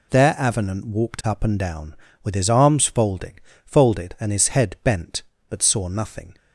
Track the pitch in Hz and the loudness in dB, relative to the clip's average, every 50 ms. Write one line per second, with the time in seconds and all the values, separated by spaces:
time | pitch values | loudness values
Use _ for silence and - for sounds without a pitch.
0 | _ _ - 131 135 151 175 - 139 123 113 117 104 95 95 98 - 117 101 107 | _ _ 4 4 4 4 2 0 -2 -2 0 -2 -4 -4 -4 -6 -8 -6 -4 -4
1 | 117 113 - - - 110 104 - - 117 104 95 95 87 82 78 76 78 - - | -4 -4 -6 -6 -4 -4 -2 0 0 0 0 -2 -2 -6 -6 -10 -12 -14 -16 -20
2 | - _ _ _ - 104 90 98 92 107 117 123 139 147 151 143 - - - 123 | -20 _ _ _ -8 -6 -4 -2 0 2 4 6 6 6 4 2 0 0 0 0
3 | 110 104 95 90 - - - - - - - _ _ - - 151 139 120 104 95 | 0 0 -2 -6 -10 -14 -16 -20 -20 -20 -20 _ _ 2 4 4 4 4 2 -2
4 | 87 90 - - 113 104 104 101 - - - 139 123 90 - _ _ 131 110 87 | -6 -12 -10 -8 -6 -4 -2 0 -2 0 2 0 0 0 -4 _ _ 0 0 0
5 | 80 - - - - _ _ _ _ _ - 98 - - - 113 92 90 92 107 | -4 -10 -12 -14 -14 _ _ _ _ _ -6 -2 -2 0 0 -2 -4 -4 -6 -6
6 | 107 - - - - 90 - _ _ _ | -6 -8 -10 -16 -18 -18 -20 _ _ _